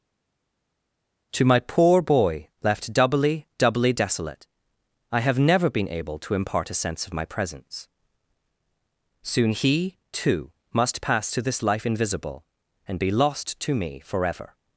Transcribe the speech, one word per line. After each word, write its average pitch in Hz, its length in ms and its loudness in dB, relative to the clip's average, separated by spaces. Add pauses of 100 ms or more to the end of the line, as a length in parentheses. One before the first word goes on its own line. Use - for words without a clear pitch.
(1300)
To 135 120 0
my 127 160 6
poor 175 420 4
boy, 98 460 2 (120)
left 107 320 -2
doubly 143 540 2 (100)
doubly 123 360 2
desolate, 87 540 -4 (680)
I 117 80 0
have 127 180 0
never 165 320 4
been 101 180 -2
able 78 300 -6
to - 160 -4
impart 92 360 -2
a 87 40 -8
sense - 320 -6
of - 80 -10
my 80 100 -4
presence. - 640 -8 (1300)
Soon 113 300 2
he, 156 440 0 (160)
too, 80 380 -2 (220)
must 117 280 0
pass 113 300 -2
to 123 120 -4
this 120 200 -4
Life 107 240 0
Invisible 101 600 -4 (420)
and 92 120 -6
be 95 120 2
lost 135 500 -2
to 147 140 -2
me 78 300 -4
forever. 90 500 -4 (220)